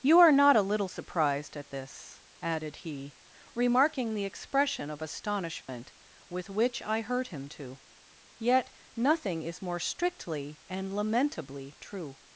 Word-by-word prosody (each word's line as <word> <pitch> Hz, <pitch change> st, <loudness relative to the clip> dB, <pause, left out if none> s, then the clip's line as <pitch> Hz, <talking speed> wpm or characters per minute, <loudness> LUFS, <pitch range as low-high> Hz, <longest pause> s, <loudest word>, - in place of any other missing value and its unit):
You 320 Hz, +6 st, +8 dB
are 340 Hz, -2 st, +11 dB
not 285 Hz, 0 st, +8 dB
a 215 Hz, -, +6 dB
little 200 Hz, 0 st, 0 dB
surprised 150 Hz, -5 st, -1 dB
at 145 Hz, -1 st, -10 dB
this, 135 Hz, 0 st, -10 dB, 0.2 s
added 155 Hz, -2 st, -3 dB
he, 140 Hz, -4 st, -9 dB, 0.4 s
remarking 245 Hz, 0 st, +3 dB
the 205 Hz, -2 st, -2 dB
expression 275 Hz, -, -1 dB
of 150 Hz, 0 st, -8 dB
astonishment 155 Hz, -, -5 dB, 0.4 s
with 180 Hz, +2 st, -6 dB
which 240 Hz, +5 st, +1 dB
I 220 Hz, +1 st, 0 dB
heard 250 Hz, +3 st, -2 dB
him; 140 Hz, -5 st, -8 dB
to 135 Hz, -3 st, -11 dB, 0.6 s
yet 245 Hz, +2 st, +3 dB, 0.2 s
nothing 230 Hz, -, +1 dB
is 170 Hz, +3 st, -7 dB
more 175 Hz, -1 st, -3 dB
strictly 160 Hz, -, -3 dB
and 190 Hz, +1 st, -5 dB
lamentably 200 Hz, -, -1 dB
true. 160 Hz, -9 st, -9 dB
190 Hz, 140 wpm, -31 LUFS, 150-245 Hz, 0.6 s, are